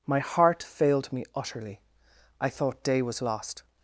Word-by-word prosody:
My 140 -1 +2
heart 170 +4 +4
failed 140 -3 +1
me 125 -2 -4
utterly. 110 -6 -8 0.6
I - - 0
thought 130 -1 -3
day 130 -2 +2
was 120 0 -4
lost. 110 -4 -4
130 Hz, 155 wpm, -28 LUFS, 120-140 Hz, 0.6 s, heart